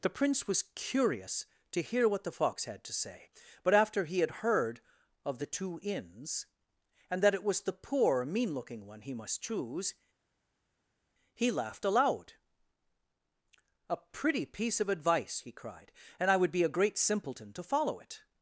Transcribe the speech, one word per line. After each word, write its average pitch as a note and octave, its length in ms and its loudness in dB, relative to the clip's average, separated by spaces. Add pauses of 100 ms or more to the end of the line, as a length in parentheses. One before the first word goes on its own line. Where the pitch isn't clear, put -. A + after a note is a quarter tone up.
The F#3 80 0
Prince C#4 380 0
was - 160 0 (120)
curious D3 680 -2 (260)
to F3 100 -2
hear A#3 280 2
what G3+ 140 0
the E3+ 80 -4
fox - 340 0
had G#2 200 -10
to - 80 -10
say, - 360 -8 (340)
but F#3 100 6
after G#3 320 4
he F3 140 -2
had D#3 220 0
heard D3+ 400 0 (420)
of C#3 140 -4
the C#3+ 80 -4
two F3+ 380 -6
inns, B2 640 -6 (640)
and F3+ 120 0
that G3+ 140 6
it F3+ 80 -8
was G3+ 180 0
the F#3 120 -4
poor E3 520 2
mean F#3+ 280 0
looking A#2 320 -8
one G#2 160 -16
he C3+ 120 -8
must A2+ 300 -8
choose, E3+ 500 -4 (1400)
he A#3+ 160 0
laughed A#2+ 340 -6
aloud. G3 480 2 (1500)
"A F3 100 -2
pretty C4+ 500 -2
piece - 340 -4
of F#3+ 80 0
advice," E3 520 0
he A#2+ 100 -14
cried, F#2+ 400 -14 (280)
"and F#3 120 4
I F#3+ 60 6
would F3+ 140 4
be F3 120 4
a D3+ 120 2
great G3+ 220 2
simpleton C3 560 -4
to - 80 -10
follow C4+ 380 0
it." - 260 -16 (200)